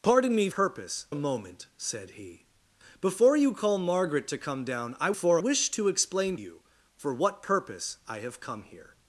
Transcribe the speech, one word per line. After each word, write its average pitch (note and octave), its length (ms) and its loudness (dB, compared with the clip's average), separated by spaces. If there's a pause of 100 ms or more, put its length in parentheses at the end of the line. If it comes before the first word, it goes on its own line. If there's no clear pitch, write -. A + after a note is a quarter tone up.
"Pardon B3 320 4
me G3+ 160 2
purpose - 580 -4
a D3 60 -8
moment," A#2+ 520 -6 (100)
said G2 340 -10
he. F#2+ 360 -18 (540)
"Before A3+ 340 6
you C#4 180 4
call G#3 240 2
Margaret F3 520 0
to C#3 80 -6
come C3+ 260 -4
down A#2+ 360 -4
I F#3 120 0
for E3+ 280 4
wish B3+ 340 0
to G#3 160 0
explain F#3+ 480 0
you F2 260 -14 (340)
for C#3+ 160 -4
what - 300 0
purpose - 640 -4
I A2+ 140 -8
have A#2 180 -10
come A2 240 -10
here." - 320 -20 (160)